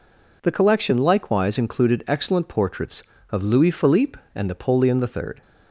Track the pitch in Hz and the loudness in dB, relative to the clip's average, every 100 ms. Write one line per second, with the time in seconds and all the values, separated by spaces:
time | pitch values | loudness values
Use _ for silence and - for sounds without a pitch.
0 | _ _ _ _ 175 - 196 220 - 123 | _ _ _ _ -4 2 2 2 0 0
1 | 147 202 - 101 95 107 117 - 120 120 | 2 0 0 0 0 0 -4 0 2 2
2 | - 147 - 180 165 - 95 - 80 - | -2 -4 -2 -2 -2 -2 -2 -4 -10 -10
3 | - _ _ 101 101 123 170 - 143 175 | -14 _ _ -4 0 2 2 2 2 2
4 | 285 - _ - 95 90 - 127 127 127 | 0 -6 _ -6 -6 -4 -2 2 2 0
5 | 123 - - - _ _ _ | -2 -6 -10 -12 _ _ _